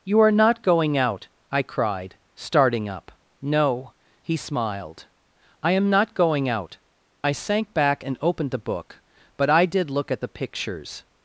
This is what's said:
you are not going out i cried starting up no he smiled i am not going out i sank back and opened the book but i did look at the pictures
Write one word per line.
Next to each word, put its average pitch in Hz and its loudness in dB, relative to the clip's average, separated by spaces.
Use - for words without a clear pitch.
you 202 4
are 214 6
not 214 2
going 160 2
out 120 -2
i 139 0
cried 101 -4
starting 120 0
up 92 -10
no 135 -2
he 165 -4
smiled 101 -6
i 170 0
am 196 2
not 196 0
going 151 2
out 104 -6
i 143 0
sank 214 -4
back 143 0
and 135 -4
opened 160 -2
the 127 -4
book - -8
but 139 0
i 170 6
did 175 -2
look 139 -2
at 120 -4
the 120 -6
pictures - -10